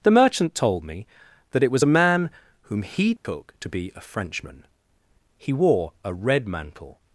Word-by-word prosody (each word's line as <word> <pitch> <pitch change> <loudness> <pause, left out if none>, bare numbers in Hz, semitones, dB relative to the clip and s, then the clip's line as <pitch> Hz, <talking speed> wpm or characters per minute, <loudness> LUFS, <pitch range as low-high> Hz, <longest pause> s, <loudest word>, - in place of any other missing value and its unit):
The 210 - +7
merchant 225 -8 +5
told 95 -9 0
me 80 +6 -12 0.5
that 130 - +2
it 130 - +4
was 135 +2 +3
a 145 +2 +6
man 175 -1 +4 0.3
whom 105 -6 -5
he 195 - 0
took 230 - -11
to - - -9
be 90 0 -7
a - - -16
Frenchman. - - -9 0.7
He 140 - -4
wore 135 - +2
a 90 - -6
red 125 +5 0
mantle. 80 -5 -11
135 Hz, 175 wpm, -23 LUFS, -, 0.7 s, The